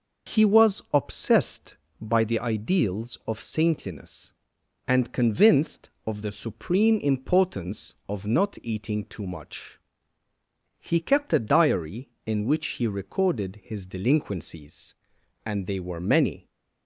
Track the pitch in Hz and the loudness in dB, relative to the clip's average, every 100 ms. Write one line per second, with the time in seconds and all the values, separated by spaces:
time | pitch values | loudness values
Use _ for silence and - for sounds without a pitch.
0 | _ _ - - 214 214 220 - - 147 | _ _ -4 2 6 6 6 2 0 -2
1 | - - - 226 - - - - _ _ | 0 -6 2 4 4 -2 -6 -16 _ _
2 | 107 117 110 113 120 107 113 190 107 98 | 0 0 2 0 -2 -4 0 2 2 -2
3 | 120 - - 110 - - 165 156 101 82 | -6 -10 -6 -6 -4 0 2 0 -4 -10
4 | - - - _ _ _ _ _ - 127 | -12 -12 -12 _ _ _ _ _ 0 0
5 | 120 - 120 104 220 131 165 - - _ | 2 0 0 4 6 6 0 -8 -18 _
6 | - 104 101 - 113 - - 185 220 220 | -8 -4 -4 -4 -6 -8 -2 2 4 2
7 | 143 131 - 180 185 101 87 104 - - | 2 0 2 2 2 -2 -4 -6 -8 -12
8 | - 101 104 127 202 - 117 110 - 107 | -6 -4 0 0 0 -4 -6 -6 -2 -4
9 | 101 - 98 85 73 - - - _ _ | -4 -8 -6 -8 -10 -14 -14 -20 _ _
10 | _ _ _ _ _ _ _ _ - 165 | _ _ _ _ _ _ _ _ -2 -2
11 | - 285 - 147 107 147 156 98 80 107 | 2 0 2 -2 4 4 4 2 -2 -10
12 | 139 _ - 107 107 156 - - 117 98 | -12 _ -4 -2 0 -2 -2 -2 -2 -2
13 | 92 - 190 131 95 104 - 107 92 92 | -4 0 0 0 -4 -6 -8 -8 -6 -4
14 | 104 147 - 90 - 80 73 - - _ | 0 0 0 -6 -4 -10 -10 -8 -8 _
15 | _ _ _ _ 113 101 95 95 90 85 | _ _ _ _ -4 -4 -2 -4 -4 -4
16 | 92 151 117 71 _ _ _ _ | 0 2 2 -2 _ _ _ _